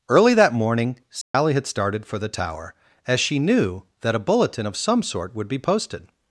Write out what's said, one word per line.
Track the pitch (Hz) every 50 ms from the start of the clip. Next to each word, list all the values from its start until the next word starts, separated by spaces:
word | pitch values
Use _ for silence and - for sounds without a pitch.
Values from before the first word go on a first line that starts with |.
| _ -
Early | 117 165 214 247 247
that | 220 202 160 120
morning | 117 110 110 117 117 117 123 127 - _ _
Sally | - - - _ - - 156 160 139
had | 139 135
started | - - - 98 101 101 107 107
for | - - 90
the | 104 107
tower, | - - 92 85 80 78 82 85 - _ _ _ _ _ _
as | - 127 123
she | - - 151 139
knew | 143 180 247 247 131 95 90 - - _ _ _
that | - 113 110
a | 110
bulletin | 101 - 202 247 185 - - - 104
of | 104 98
some | - - - 233 247 190
sort | - - 95 85 92 -
would | 107 104
be | 101 135 135
posted. | - - 190 220 - - - 76 82 _ _ _ _ _